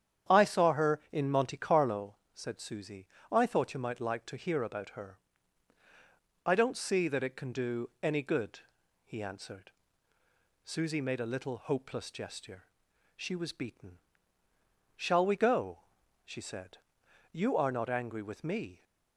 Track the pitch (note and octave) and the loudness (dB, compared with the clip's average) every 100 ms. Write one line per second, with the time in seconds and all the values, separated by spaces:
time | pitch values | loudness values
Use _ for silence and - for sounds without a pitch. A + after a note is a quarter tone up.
0 | _ _ - F#3+ G3 - E3+ D3 D3+ D3+ | _ _ 6 8 8 6 4 6 2 2
1 | _ D#3 C#3 C#3 C3+ - - D#3+ C3+ G#2 | _ -2 2 2 0 -4 4 6 6 0
2 | G2+ - _ - - A2 - G#2+ G2 G2 | -6 -14 _ -12 -10 -10 -10 -10 -10 -16
3 | - - - A3+ B3 E3+ C3+ C#3 B2 A#2+ | -16 -20 0 2 4 2 0 -2 -4 -4
4 | A#2 A2+ - C#3 - D#3 A2 G#2 G2 - | -4 -4 -6 -8 -2 -2 -2 -6 -10 -12
5 | G2 G2 _ _ _ _ _ _ _ - | -14 -18 _ _ _ _ _ _ _ -20
6 | - _ _ _ - F#3+ A#3+ - - F#3+ | -20 _ _ _ 2 4 2 0 0 0
7 | E3 C3+ F3 - C3 A#2+ B2 A#2+ A#2+ _ | 2 0 -2 -6 -8 -4 -2 -2 -6 _
8 | D#3+ D3+ C3+ D#3 G2+ - - _ _ _ | -2 -2 0 -2 -2 -12 -20 _ _ _
9 | _ A2+ G2+ G2+ - F#2+ - _ _ _ | _ -8 -8 -8 -14 -16 -18 _ _ _
10 | _ _ _ _ _ _ - - D#3+ D3+ | _ _ _ _ _ _ -10 -4 -2 -2
11 | C3 B2+ A2+ B2+ C#3 A#2+ - C3+ - B2 | -2 -2 -2 -4 -4 -8 -2 -2 -2 -8
12 | - - G2+ - - F#2+ _ _ _ _ | -8 -12 -12 -12 -16 -18 _ _ _ _
13 | _ - - F3+ E3 - A#2+ _ F#2 F2 | _ -12 -8 -6 -6 -6 -8 _ -20 -20
14 | _ _ _ _ _ _ _ _ _ - | _ _ _ _ _ _ _ _ _ -10
15 | - F3 F#3 G3+ A3+ A3+ F#2+ E2+ _ _ | 2 2 4 4 4 2 -2 -12 _ _
16 | _ _ - - - G2+ F#2 - _ _ | _ _ -16 -14 -10 -10 -12 -20 _ _
17 | _ _ _ D#3+ A3 G#3 C3+ B2+ A2+ B2 | _ _ _ -2 0 2 2 0 0 -2
18 | A#2+ A2 G#2 G#2 D3+ G#3+ A#2 F2+ _ _ | -2 -6 -8 -6 -4 -4 -6 -14 _ _
19 | _ | _